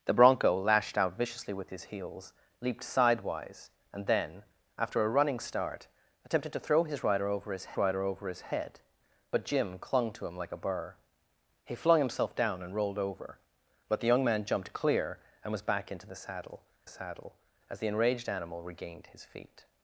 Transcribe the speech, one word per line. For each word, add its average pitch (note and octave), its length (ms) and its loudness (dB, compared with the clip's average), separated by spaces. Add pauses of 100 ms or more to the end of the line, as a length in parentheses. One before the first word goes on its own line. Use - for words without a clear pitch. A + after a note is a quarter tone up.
The - 80 2
bronco A2+ 460 8
lashed G#2+ 380 2
out F#2 180 2
viciously A2+ 380 -4
with F#2+ 160 -6
his F#2 160 -10
heels, F#2 480 -10 (260)
leaped B2 240 -4
sidewise, G2+ 840 0 (240)
and G2+ 140 -6
then, F#2+ 360 0 (340)
after A#2 260 0
a A2 60 0
running C3+ 300 2
start, - 480 -6 (380)
attempted D3+ 280 -2
to C#3 60 -4
throw D#3 240 2
his D3+ 200 -6
rider G2+ 240 2
over G2+ 260 -4
his - 240 -8
rider F#2+ 260 2
over G2 280 -4
his - 240 -8
head, - 260 -6 (520)
but A2+ 120 2
Jim G2+ 360 0
clung A#2 340 0
to G2 140 -8
him F2 100 -6
like F2 140 -6
a F2 60 -6
burr; F#2 380 -4 (720)
he B2 100 -6
flung E3 220 6
himself B2+ 380 0
down G#2 260 0
and F2+ 140 -6
rolled G2+ 240 0
over, G2 400 -4 (500)
but G#2+ 120 2
the A#2+ 60 0
young B2 160 6
man A2 220 2
jumped G2+ 300 -2
clear F#2 440 0 (240)
and G#2+ 80 -4
was G2+ 120 -2
back G2+ 280 -2
into F#2 140 -8
the G2 100 -12
saddle F2+ 480 -10 (240)
saddle - 500 -10 (320)
as - 120 -8
the A2 80 -2
enraged A#2 420 2
animal E2+ 320 -4
regained E2+ 460 -10
his - 180 -20
feet. - 400 -18 (180)